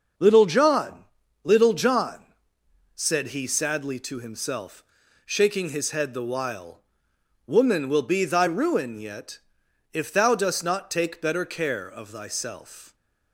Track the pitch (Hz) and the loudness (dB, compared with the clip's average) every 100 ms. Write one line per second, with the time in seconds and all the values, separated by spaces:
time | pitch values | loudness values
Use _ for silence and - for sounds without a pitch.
0 | _ _ 190 220 202 175 311 262 113 - | _ _ 8 8 6 4 4 2 -4 -14
1 | _ _ _ _ 147 214 233 165 214 247 | _ _ _ _ 2 6 6 4 0 0
2 | 151 - _ _ _ _ _ _ _ - | -2 -8 _ _ _ _ _ _ _ -8
3 | - 156 131 139 127 - 151 156 139 127 | -2 -2 -2 -8 -4 -2 -2 -4 -6 -8
4 | - 131 117 107 - 123 92 - _ _ | -8 -12 -12 -10 -8 -8 -10 -18 _ _
5 | _ _ - - 208 196 170 147 - 156 | _ _ -8 0 2 2 -6 -4 -6 -4
6 | 143 123 120 127 127 104 85 - _ _ | -4 -4 -4 -4 -4 -6 -14 -20 _ _
7 | _ _ _ _ - 185 262 180 135 147 | _ _ _ _ 2 2 4 0 2 0
8 | 123 190 175 175 180 170 330 254 127 110 | 2 0 2 2 2 2 0 0 -4 -10
9 | 107 104 - - _ _ _ _ _ 160 | -12 -12 -14 -20 _ _ _ _ _ -8
10 | 147 190 226 220 190 - 170 196 - 170 | -2 2 2 2 0 -2 -2 -4 -2 -2
11 | 170 - 156 170 175 - 156 113 92 104 | -2 -2 -2 -2 -6 -4 -4 -4 -8 -14
12 | 104 107 104 - 120 95 - - - _ | -14 -14 -8 -8 -8 -12 -18 -20 -20 _
13 | _ _ _ | _ _ _